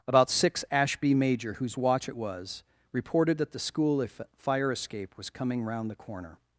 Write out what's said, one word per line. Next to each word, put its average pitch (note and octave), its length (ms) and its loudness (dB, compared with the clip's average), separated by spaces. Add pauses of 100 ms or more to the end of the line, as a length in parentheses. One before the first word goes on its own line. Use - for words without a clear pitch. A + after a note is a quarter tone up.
About C3 220 8
six - 420 0
Ashby C#3 420 2
major, B2+ 400 2
whose A#2+ 240 -6
watch B2+ 320 0
it - 80 -10
was, F#2+ 480 -8 (280)
reported D#3+ 460 2
that D#3 140 -4
the B2+ 80 -10
school D3 440 0 (320)
fire C3+ 360 -2
escape G#2 440 -8
was G#2 140 -14
coming B2 320 -4
round A2+ 300 -4
the G#2 40 -12
corner. F2 440 -14 (200)